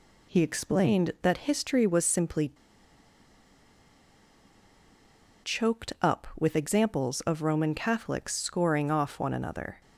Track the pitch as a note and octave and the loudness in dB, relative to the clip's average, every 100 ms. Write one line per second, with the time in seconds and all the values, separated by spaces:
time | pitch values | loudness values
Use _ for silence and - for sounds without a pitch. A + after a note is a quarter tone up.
0 | _ _ _ F3+ D#3 - - F#3 F#3 G3+ | _ _ _ 0 0 -2 -2 2 4 4
1 | E3+ - F3+ F3 - C#4+ - C4 G#3+ E3+ | 2 0 0 0 -2 -2 0 2 4 2
2 | - - E3 - D3 - _ _ _ - | 2 0 0 -2 -4 -6 _ _ _ -20
3 | _ _ _ _ _ _ _ _ _ _ | _ _ _ _ _ _ _ _ _ _
4 | _ _ _ _ _ _ _ _ _ _ | _ _ _ _ _ _ _ _ _ _
5 | _ _ _ _ - - A3+ A3+ - - | _ _ _ _ -8 0 0 0 -6 0
6 | E3+ - - - D#3+ D#3 D3 G3+ A3 C#3+ | 0 0 -6 -2 0 0 2 2 2 0
7 | C3 B2+ - D#3+ D#3 D#3 D#3 D3+ - A3+ | -2 -2 -2 0 0 0 0 -2 -2 -4
8 | - C3+ - - - F#3 F3 D3+ D3 D#3 | -4 -6 -4 -6 -6 -2 0 2 0 0
9 | C#3+ - C3+ B2+ B2+ - - - _ | -2 -4 -4 -4 -6 -8 -10 -14 _